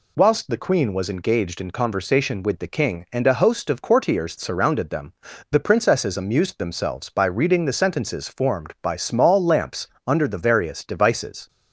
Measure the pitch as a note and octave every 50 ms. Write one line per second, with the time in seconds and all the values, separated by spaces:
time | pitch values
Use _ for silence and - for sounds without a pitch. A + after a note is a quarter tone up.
0 | _ _ _ - F#3 G#3+ A3 - - - A#2+ G#2+ - - F#3+ F3+ C#3+ G#2+ F#2 F#2+
1 | F#2 G2 F#2+ F2+ - A#2 A2+ A#2 G2+ E2+ E2+ - F#2 F#2 - - B2 A#2 F#2+ F#2+
2 | - - C3 C#3 C3+ - B2 G2 F#2 G#2 F#2 - F2 - - - D3+ B2 F2+ E2+
3 | F2 _ - A#2+ A#2+ C3+ B2+ A2 E3 A3 A#3+ - - - C3+ - - - A3 B3+
4 | - - B2 F2 D#2+ E2+ - - - - F2+ F2+ G#2 C#3+ D#3+ A#2 F2 D2+ D#2+ D2+
5 | C#2+ D#2+ _ _ _ - - - - _ - C#3+ - - G#3+ A#3 - G#3+ D3+ B2+
6 | - G#2 F2+ G2 F#2+ G2 A2+ C#3+ F#3+ F#3+ - - F2+ E2+ E2 - - D#2 C2 C2+
7 | - - _ G2 G2 F#2 F2 G#2+ D3+ F3 F3+ F3 E3+ C#3+ A#2+ - F#3 G3 F3 D3
8 | A2 - F2+ D2+ D2 - - - C3 C3+ G#2+ F2 D#2 - - _ - F2 E2 -
9 | - - A#2 A#2 C3+ E3 F#3+ G3+ F3+ E3+ E3 B2+ D#2 C2+ - - - _ _ _
10 | _ - C#3 E3 D#3 B2 G#2 F2 E2+ A#2 A#2 A2 F2 D#2 C#2+ - - - G2 E2+
11 | G#2 A#2 B2 - - G#1+ - - - _ _ _ _ _